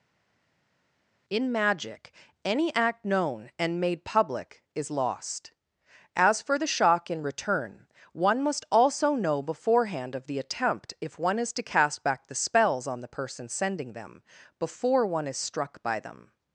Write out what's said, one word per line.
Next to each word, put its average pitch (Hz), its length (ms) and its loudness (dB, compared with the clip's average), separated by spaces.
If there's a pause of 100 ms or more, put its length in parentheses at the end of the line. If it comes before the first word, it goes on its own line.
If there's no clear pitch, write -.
(1300)
In 247 220 0
magic, 208 600 -2 (320)
any 277 280 0
act 233 300 0
known 160 460 0 (100)
and 170 220 0
made 175 240 -2
public 143 580 -2 (120)
is 147 140 -4
lost. 131 640 -4 (640)
As 196 260 4
for 277 160 0
the 285 80 0
shock 175 460 2
in 160 120 -4
return, 143 680 -4 (240)
one 208 320 2
must 294 260 -2
also 269 460 4
know 156 260 0
beforehand 160 720 0
of 131 140 -8
the 139 100 -4
attempt 147 600 -4
if - 180 -8
one 185 220 0
is 233 140 -4
to 233 100 -6
cast 151 400 2
back 135 240 -2
the 131 80 -10
spells 160 500 2
on 123 140 -4
the 123 80 -12
person 127 400 -10
sending 175 440 -4
them 101 300 -14 (380)
before 247 460 0
one 165 200 -2
is 135 100 -6
struck - 460 -6
by 113 160 -2
them. 62 340 -14 (240)